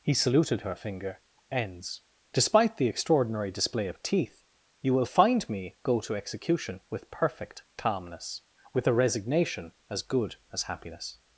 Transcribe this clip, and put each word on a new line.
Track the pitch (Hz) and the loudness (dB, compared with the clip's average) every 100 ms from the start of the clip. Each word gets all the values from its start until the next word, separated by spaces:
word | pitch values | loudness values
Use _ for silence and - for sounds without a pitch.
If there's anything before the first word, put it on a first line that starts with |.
He | - | 2
saluted | 135 135 135 160 113 | 2 4 4 4 0
her | 101 | -2
finger | 90 110 95 95 92 _ _ _ | -6 -8 -6 -8 -8 _ _ _
ends. | 131 107 87 - - _ _ _ | -4 -4 -8 -12 -14 _ _ _
"Despite | - - 214 233 - | 0 4 4 4 2
the | 123 | 0
extraordinary | - - 156 117 110 101 | 0 2 2 4 -2 -4
display | 98 - 113 98 | -2 -2 -2 -4
of | - | -6
teeth, | - 196 127 - _ _ _ _ | -2 0 0 -8 _ _ _ _
you | 135 | 2
will | 127 | 2
find | 123 - 214 254 - | 4 4 6 4 -2
me | 101 90 _ | -6 -8 _
go | - 120 | 0 0
to | - | 0
execution | 104 - 110 - 170 - 92 _ | -6 -6 -8 0 0 -2 -10 _
with | - - | -10 -10
perfect | - 160 - - - _ - | -2 -2 -2 -14 -14 _ -4
calmness; | 113 98 87 85 - - _ _ - | -2 -2 -6 -12 -12 -12 _ _ -4
with | 131 131 | 0 2
a | |
resignation | 117 127 110 104 156 170 - 85 _ _ | 4 4 2 0 0 0 -4 -12 _ _
as | 101 | -10
good | - 131 101 - _ | -2 -2 -2 -6 _
as | 95 | -8
happiness." | - 87 85 82 - - _ | -6 -8 -10 -12 -14 -16 _